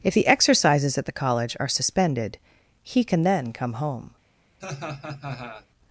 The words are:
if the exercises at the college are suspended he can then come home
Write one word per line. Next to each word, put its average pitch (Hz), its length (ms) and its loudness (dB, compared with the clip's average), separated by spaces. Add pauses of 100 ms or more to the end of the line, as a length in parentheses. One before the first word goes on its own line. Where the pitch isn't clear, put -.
if 185 120 2
the - 140 4
exercises 147 680 4
at 139 80 -2
the - 80 -8
college 120 460 -2
are 135 100 -2
suspended 131 680 0 (440)
he - 200 0
can 170 200 2
then 160 300 0
come 120 220 -6
home 131 360 -6 (1800)